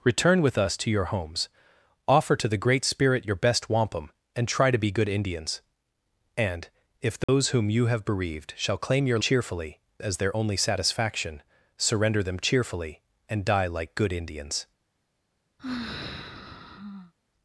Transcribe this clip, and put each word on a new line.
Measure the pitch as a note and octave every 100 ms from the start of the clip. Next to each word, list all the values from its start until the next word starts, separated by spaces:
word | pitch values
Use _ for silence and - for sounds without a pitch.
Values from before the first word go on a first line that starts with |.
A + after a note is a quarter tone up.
Return | B2 - E3+ F#3
with | C#3+ A2+
us | F#2+ -
to | A#2
your | G#2
homes. | F2 G2+ D#2 D#2+ - _ _ _ _ _ -
Offer | C#3+ - D3
to | A#2
the | G#2
Great | B2 C3
Spirit | - - C3+ B2+
your | G2+
best | F#2+ A#2+ A2 -
wampum, | A2 G#2+ E2+ D2+ _ _
and | - A#2
try | - C3
to | A#2+
be | G#2+
good | G2 G#2
Indians! | G2+ F#2 E2+ D#2 - _ _ _ _ _ _ _
And, | - G#2 F2 - _ _ _
if | A#2+ -
those | - C3+ C3+
whom | B2 G#2
you | A2+
have | A#2 A#2+
bereaved | G2+ G2 F2 D#2 - -
shall | - G2
claim | - C3+
your | C3+ A2+
cheerfully | - C3 - F2 D#2 - _ _
as | G#2+ F#2+
their | G2 A2
only | A2 F#2+
satisfaction, | - F#2+ F#2+ - A2 - E2+ D2+ _ _ _ -
surrender | - G#2+ G#2+ A2
them | F#2 F2+
cheerfully, | - C3 A#2 F2+ D#2+ - _ _ _
and | G#2+ F#2+
die | G2+ F#2
like | E2+ E2 -
good | G#2
Indians. | F2+ E2 D2+ C#2+ - - _ _ _ _ _ _ _ _ _ C4 B3 A3+ - - - - - - - - - G3+ G3 F3+ _ _ _